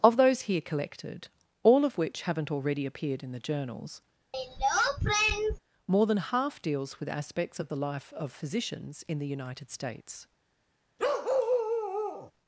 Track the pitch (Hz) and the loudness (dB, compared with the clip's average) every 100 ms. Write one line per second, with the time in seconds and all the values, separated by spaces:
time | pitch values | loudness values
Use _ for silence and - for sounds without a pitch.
0 | 226 233 262 254 - 180 - 147 - - | 8 8 6 4 0 -2 0 -4 -4 -8
1 | - 175 - _ _ _ 220 269 285 - | -12 -12 -14 _ _ _ 8 8 4 0
2 | 160 - - 156 147 143 139 143 139 - | -2 -2 -2 -2 -2 -2 0 0 -2 -4
3 | 151 131 131 123 - 147 131 117 - - | -4 -4 -6 -8 -4 -4 -4 -8 -12 -14
4 | _ _ _ 523 508 - 807 762 554 554 | _ _ _ -10 -10 -2 0 4 2 2
5 | - 415 427 415 427 - _ _ - 190 | 2 4 2 2 0 -2 _ _ 0 4
6 | 214 208 156 247 277 - 165 143 139 - | 4 2 0 0 -2 -4 -4 -2 -4 -8
7 | 143 147 147 - 175 - 147 143 143 143 | -6 -6 -4 -4 -4 -6 -6 -4 -4 -6
8 | - - 143 - 147 202 - - 139 147 | -10 -10 -10 -8 -6 -4 -4 -8 -10 -12
9 | - 151 143 139 127 123 - - 131 110 | -6 -4 -4 -6 -8 -10 -14 -8 -8 -8
10 | - - - _ _ _ _ _ _ _ | -14 -18 -20 _ _ _ _ _ _ _
11 | 554 523 - 539 453 494 440 466 415 403 | -2 0 2 2 4 2 2 -2 -2 -4
12 | 415 311 - _ | -4 -6 -14 _